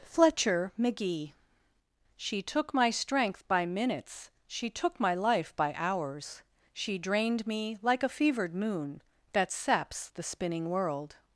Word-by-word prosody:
Fletcher 215 - +4
McGee 185 -11 -1 0.8
She 210 -4 -3
took 300 +11 -2
my 245 -3 +6
strength 230 -3 0
by 180 -2 +3
minutes, 210 +8 -3 0.2
She 235 - -4
took 345 +10 -2
my 185 -2 +3
life 190 -2 +1
by 150 -1 +1
hours, 160 -5 -3 0.3
She 205 -4 -3
drained 220 +5 +1
me 220 0 -3
like 250 +1 +3
a 270 - +2
fevered 245 - +1
moon 180 -8 -4 0.3
That 190 -2 +3
saps 255 -3 0
the 170 - -10
spinning 165 -1 -3
world. 150 -6 -2
195 Hz, 135 wpm, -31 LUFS, 175-235 Hz, 0.8 s, my